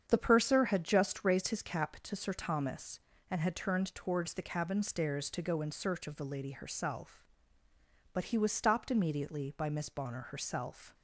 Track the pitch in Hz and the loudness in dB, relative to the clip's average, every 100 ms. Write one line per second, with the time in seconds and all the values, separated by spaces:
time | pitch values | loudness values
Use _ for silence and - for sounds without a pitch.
0 | - 240 - 233 - 262 247 190 165 196 | 4 2 6 6 8 4 4 2 6 4
1 | 196 - 190 185 - 220 - 170 156 - | 4 0 2 2 2 -4 -4 -2 -2 -4
2 | - 202 - 185 - 151 139 - - - | -8 -6 -4 -4 -2 -2 -2 -6 -12 -16
3 | _ _ _ 185 170 175 - 185 190 - | _ _ _ -2 0 0 -2 0 -2 -4
4 | - 180 170 - - 175 170 196 202 - | -2 0 0 -6 -6 -4 0 0 -2 0
5 | 156 143 - - 170 165 151 - 196 175 | 0 0 -4 -4 -2 0 -2 -4 -4 -4
6 | - 147 139 139 135 135 - - 160 127 | -6 -8 -6 -6 -6 -8 -10 -4 -4 -4
7 | - - _ _ _ _ _ _ _ _ | -10 -18 _ _ _ _ _ _ _ _
8 | _ - - 226 214 - 226 226 - 233 | _ -4 0 2 2 4 4 2 2 2
9 | 170 147 139 151 139 - 151 147 151 - | 2 0 -2 -4 -6 -4 -2 -2 -4 -6
10 | 131 120 120 143 - 143 127 - - - | -6 -6 -8 -8 -4 -4 -6 -10 -20 -20